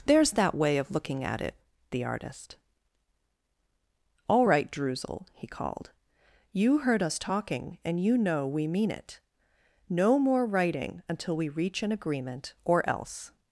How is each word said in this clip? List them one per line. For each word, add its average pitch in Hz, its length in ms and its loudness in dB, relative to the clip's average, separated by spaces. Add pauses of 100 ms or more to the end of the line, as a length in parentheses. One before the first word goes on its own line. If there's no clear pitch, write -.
"There's 302 260 6
that 190 240 2
way 147 220 2
of 139 140 -2
looking 139 320 -4
at 113 180 -4
it," - 140 -6 (340)
the 123 140 -2
artist. - 520 -8 (1700)
"All 240 180 6
right, 151 260 4
Droozle," 135 600 -6
he - 140 -16
called. - 440 -8 (640)
"You 240 260 2
heard 240 240 2
us 160 160 -2
talking 175 640 -6
and 170 180 -2
you 226 160 4
know 165 300 0
we 151 200 -2
mean 185 240 0
it. - 280 -12 (680)
No 196 300 4
more 262 280 2
writing 175 640 -2
until 165 260 -4
we 160 140 -2
reach 165 340 -4
an 208 80 -2
agreement 139 720 -6
or 170 260 2
else!" - 440 -6 (180)